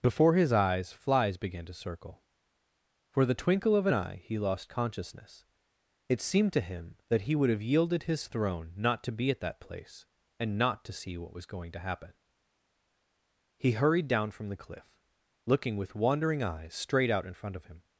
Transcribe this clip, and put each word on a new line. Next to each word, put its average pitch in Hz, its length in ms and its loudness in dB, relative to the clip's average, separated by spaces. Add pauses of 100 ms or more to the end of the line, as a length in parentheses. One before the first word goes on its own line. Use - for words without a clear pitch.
Before 156 320 6
his 170 180 4
eyes 92 400 4
flies 117 460 0
began 92 300 -8
to 90 80 -12
circle; - 480 -10 (880)
for 135 120 4
the 123 120 4
twinkle 196 400 2
of 202 100 2
an 190 80 4
eye 95 320 -2
he 110 160 -4
lost 98 300 -2
consciousness; - 760 -6 (640)
it 123 140 0
seemed 202 320 2
to 107 140 0
him 87 300 -10 (120)
that 110 140 2
he 139 120 0
would 139 140 4
have 110 120 2
yielded 160 420 2
his - 260 -4
throne 87 480 -2
not 117 260 0
to - 80 -4
be 120 180 -2
at 135 120 -2
that - 180 -6
place, - 480 -16 (320)
and 110 180 -2
not 117 280 0
to - 80 -10
see 90 240 -10
what 85 160 -10
was 90 120 -12
going 87 280 -10
to 87 80 -8
happen. 92 320 -6 (1400)
He 127 160 2
hurried 151 340 2
down 107 240 0
from 107 160 -10
the 98 100 -6
cliff - 440 -18 (440)
looking 123 320 0
with 95 180 -6
wandering 143 480 0
eyes 82 320 -6
straight 131 380 0
out 98 140 2
in 92 80 -10
front 95 240 -10
of 90 80 -12
him. 82 200 -20 (160)